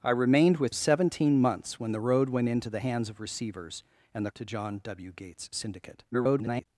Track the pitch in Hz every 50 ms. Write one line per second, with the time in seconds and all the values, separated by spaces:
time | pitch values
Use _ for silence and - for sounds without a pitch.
0 | - 127 123 120 127 123 131 147 160 175 180 151 139 117 - - - 156 151 156
1 | 185 170 - - 156 147 143 135 127 127 101 - - - - - 117 110 110 110
2 | 110 123 127 131 135 131 127 123 120 120 117 120 110 113 107 104 113 127 120 120
3 | 113 107 104 - 107 101 - - 120 110 98 92 85 80 - - _ _ _ _
4 | _ _ _ 107 104 104 _ - 120 101 117 107 104 107 101 98 _ 110 98 92
5 | 90 92 87 - 98 92 - - - - - - - 113 92 90 - - - -
6 | - _ 117 123 123 131 139 139 107 113 120 123 - _ _